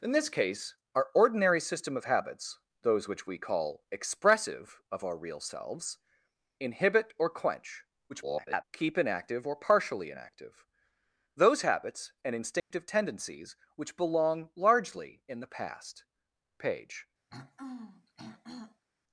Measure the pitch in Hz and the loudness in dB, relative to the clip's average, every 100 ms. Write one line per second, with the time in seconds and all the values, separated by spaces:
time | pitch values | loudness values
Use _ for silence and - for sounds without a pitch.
0 | 233 294 302 - 95 101 - - _ - | 2 0 0 0 0 -2 -10 -16 _ 0
1 | - 180 240 226 190 165 - 165 - 131 | 4 6 6 6 4 4 0 -6 -4 -6
2 | - 117 - - - - _ _ 120 107 | 2 2 0 -12 -14 -14 _ _ 2 2
3 | 101 95 - 90 - 92 78 78 _ 101 | 2 -8 -6 -10 -2 0 0 -4 _ -8
4 | - - 202 214 - 65 92 - _ 95 | -6 4 6 6 2 -8 -12 -20 _ -6
5 | 92 82 82 73 - - 58 147 - - | -4 -6 -8 -8 -8 -10 -10 -8 -8 -12
6 | _ _ _ _ _ _ 131 - 190 220 | _ _ _ _ _ _ -8 2 4 4
7 | 220 - 165 - 156 73 - - - _ | 2 -2 -2 2 -2 -2 -10 -16 -18 _
8 | _ - - 147 - 90 - - 160 170 | _ -10 -4 -6 -2 -4 -4 -2 0 2
9 | 131 90 - 120 139 143 - 208 - 110 | 0 0 -4 -6 -4 -6 6 6 6 -6
10 | 78 67 60 - 58 _ _ _ _ _ | -6 -10 -16 -18 -20 _ _ _ _ _
11 | _ _ _ - 196 294 160 85 107 - | _ _ _ 6 6 6 2 0 -2 -10
12 | - _ 131 117 113 175 _ 180 - 214 | -16 _ -6 -4 -2 -4 _ -10 -2 -2
13 | 190 101 - 73 92 - _ - 147 - | -2 -6 -12 -12 -16 -20 _ -12 -12 -2
14 | 170 160 160 165 160 175 202 240 180 - | 0 2 2 0 -8 0 4 4 2 -12
15 | 71 - - 120 127 - 92 - - - | -14 -16 -12 -12 -10 -8 -8 -8 -16 -20
16 | _ _ _ _ _ _ 135 73 - - | _ _ _ _ _ _ -4 -4 -6 -16
17 | - _ _ - - - 269 254 214 180 | -16 _ _ -20 -20 -16 -14 -12 -14 -20
18 | _ - 220 220 233 247 220 _ _ _ | _ -18 -18 -18 -16 -16 -16 _ _ _
19 | _ | _